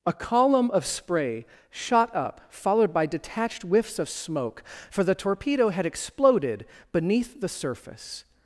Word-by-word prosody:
A 175 - +1
column 245 +3 +3
of 190 - +2
spray 135 -11 -2 0.2
shot 230 -1 +2
up, - - -4
followed 210 +2 +2
by 160 -3 +2
detached 220 +8 -5
whiffs 215 +3 +1
of 160 -6 -2
smoke, 125 -7 -6 0.3
for 200 - 0
the 190 0 +3
torpedo 220 +6 +1
had 190 -2 -2
exploded 205 - +2 0.3
beneath 210 +8 0
the 185 - -3
surface. 130 -7 -9
195 Hz, 140 wpm, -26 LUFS, 165-230 Hz, 0.3 s, column